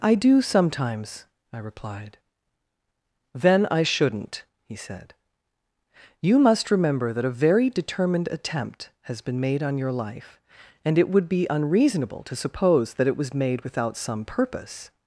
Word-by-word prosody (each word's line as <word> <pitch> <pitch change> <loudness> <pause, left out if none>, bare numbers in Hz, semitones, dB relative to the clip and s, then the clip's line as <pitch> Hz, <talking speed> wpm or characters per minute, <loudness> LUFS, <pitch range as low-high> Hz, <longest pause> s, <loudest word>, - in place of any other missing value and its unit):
"I 215 +2 +5
do 260 +5 +6
sometimes," 135 - -1 0.3
I 115 - -11
replied. 105 -1 -13 1.2
"Then 185 +9 +4
I 160 0 +2
shouldn't," 140 -9 -1 0.2
he - - -13
said; - - -14 1.1
"you 215 - +4
must 225 -7 +4
remember 140 - +1
that 120 +2 -3
a - - 0
very 165 - +3
determined 180 - -2
attempt 165 - -7
has 120 -3 -10
been 125 +1 -6
made 135 +3 -2
on 140 -2 -3
your 130 -1 -3
life, 115 -5 -9 0.4
and 155 +1 0
it 175 - +4
would 190 -3 +2
be 180 -1 0
unreasonable 160 - 0
to - - -11
suppose 175 - +1
that 130 - 0
it 135 - +1
was 145 -3 -6
made 130 -3 -2
without 115 -3 -5
some 110 -2 -6
purpose. 255 - -6
145 Hz, 150 wpm, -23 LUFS, 125-185 Hz, 1.2 s, do